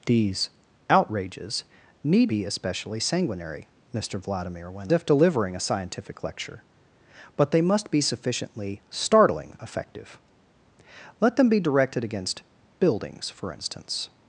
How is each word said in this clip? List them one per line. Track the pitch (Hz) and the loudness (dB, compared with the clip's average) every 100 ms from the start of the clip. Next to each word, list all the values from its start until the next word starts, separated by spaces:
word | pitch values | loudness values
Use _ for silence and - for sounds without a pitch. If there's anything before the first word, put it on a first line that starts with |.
| - | 4
"These | 117 101 95 - _ _ _ - | 2 2 -2 -8 _ _ _ 2
outrages | 175 175 104 92 - 90 - - - _ _ | 4 4 -6 -6 -10 -10 -10 -10 -20 _ _
need | 143 202 240 | 2 2 2
be | 107 | 0
especially | 98 - 92 90 98 110 | -2 -6 -6 -6 -8 -6
sanguinary," | - 175 165 92 82 76 - _ _ | -2 -2 -2 -4 -8 -10 -14 _ _
Mister | 113 - 101 | -8 -6 -8
Vladimir | 98 95 90 87 87 | -4 -6 -6 -10 -12
went | 95 95 | -12 0
if | 165 - | 0 4
delivering | 143 175 143 95 | 6 6 4 -2
a | 92 | -4
scientific | - 104 92 - - - | -2 -2 -4 -10 -14 -10
lecture, | 80 - - - _ _ _ _ _ - - | -10 -8 -14 -14 _ _ _ _ _ -20 -16
"but | - 143 | -2 2
they | 165 | 2
must | 170 214 - | 2 0 0
be | 151 | -2
sufficiently | 139 117 127 120 - 117 101 101 _ | -2 -4 -4 -6 -8 -8 -10 -10 _
startling, | - - 220 196 76 67 - | -8 4 6 6 2 -8 -16
effective. | 113 - - - 53 - _ _ _ _ _ _ - - - _ | -8 -8 -8 -14 -18 -20 _ _ _ _ _ _ -20 -20 -20 _
Let | 233 247 | 2 6
them | 247 | 6
be | 214 | 6
directed | 165 139 131 127 | 4 4 4 0
against | 113 104 90 - _ _ _ _ | -4 -6 -6 -8 _ _ _ _
buildings, | 180 104 76 - - | 2 2 -6 -10 -14
for | - 98 | -10 -10
instance. | 71 - - - - - _ | -8 -12 -12 -10 -10 -10 _